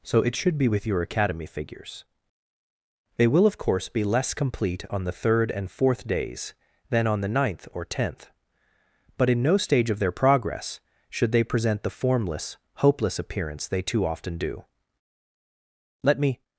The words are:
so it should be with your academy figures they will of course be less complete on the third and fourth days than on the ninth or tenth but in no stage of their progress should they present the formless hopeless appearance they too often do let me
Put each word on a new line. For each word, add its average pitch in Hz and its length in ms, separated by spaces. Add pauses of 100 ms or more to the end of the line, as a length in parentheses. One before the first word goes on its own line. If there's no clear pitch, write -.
so - 180
it 120 140
should 170 220
be 139 100
with 104 200
your 98 160
academy 85 440
figures - 580 (1120)
they 120 100
will 156 200
of 202 120
course 95 300
be 110 160
less 110 280
complete 107 580
on 95 140
the 90 80
third 113 380
and 98 200
fourth 131 360
days 71 480 (340)
than 117 180
on 107 140
the 98 80
ninth 113 440
or 87 120
tenth - 460 (880)
but 127 100
in 120 140
no 165 160
stage 120 320
of 104 80
their 95 140
progress 123 680 (300)
should 113 220
they 117 120
present 110 380
the 95 100
formless 117 640 (200)
hopeless 117 420
appearance 76 500
they 95 140
too 101 240
often 82 320
do 78 260 (1400)
let 135 160
me 139 220 (180)